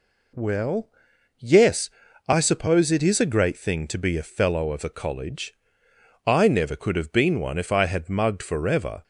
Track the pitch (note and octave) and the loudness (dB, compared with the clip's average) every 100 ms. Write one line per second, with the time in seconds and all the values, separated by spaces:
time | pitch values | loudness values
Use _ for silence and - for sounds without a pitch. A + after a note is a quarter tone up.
0 | _ _ _ B2+ A2 G2+ A#2 G3+ - _ | _ _ _ -8 -4 -2 -2 -6 -8 _
1 | _ _ _ _ A#2 F3+ A3+ - - _ | _ _ _ _ 4 6 6 2 -10 _
2 | _ _ - D#3 D#3 E3 D3+ E3+ D#3 D#3+ | _ _ 0 2 2 0 2 2 4 2
3 | D#3+ G3+ D3+ A2 F2+ - - E2+ D#2 F#2 | 2 2 0 2 0 0 -4 -4 -4 -4
4 | F#2 E2 - - F#2+ E2 D#2 D2 E2 - | -2 -2 -6 -2 0 0 -4 -6 -8 -8
5 | D#2+ C2 C#2+ C#3 - _ _ _ _ _ | -8 -6 -10 -10 -14 _ _ _ _ _
6 | _ _ - C3+ G#3+ A2 D2+ C#2+ - E2+ | _ _ 0 4 4 2 0 -4 -2 -2
7 | D#2+ A#2 D#3 C#3 C2+ D#2 F2+ G2 F#2 F2+ | -2 0 0 -2 -4 -6 -2 0 0 -2
8 | E2 G2 A2 G2 - D#2+ E2+ D#3 D2+ G1+ | -4 -2 -2 -4 -6 -4 -2 -2 -4 -12